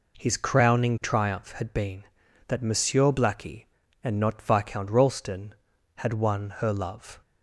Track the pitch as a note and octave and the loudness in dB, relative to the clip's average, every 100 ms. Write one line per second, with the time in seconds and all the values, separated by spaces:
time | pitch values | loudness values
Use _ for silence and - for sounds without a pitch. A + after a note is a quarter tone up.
0 | _ - B2 - - C3 A#2+ A#2+ A#2+ A2+ | _ -6 -4 -4 0 4 6 4 2 -2
1 | - A2+ G#2 G2 - - A2+ A#2 G2+ F#2+ | 0 0 0 -4 -10 -10 -6 -4 -6 -8
2 | - _ _ _ - B2 A2+ A2 - C3 | -18 _ _ _ -8 -4 -2 0 2 4
3 | C#3 B2+ A2+ - D#2+ A2+ _ _ _ _ | 4 4 0 -2 -12 -16 _ _ _ _
4 | C3 G#2 G#2+ - - G#2+ - G#2+ G2 A2+ | -4 0 0 -2 0 0 0 -8 0 4
5 | C3+ - - F#2 G#2 - _ _ _ - | 4 2 -8 -10 -12 -18 _ _ _ -6
6 | - A2 A2 G2+ G2+ - A2 G2+ F2+ G#2+ | -4 0 0 0 -6 -4 -4 -2 -6 -10
7 | - - _ _ | -18 -20 _ _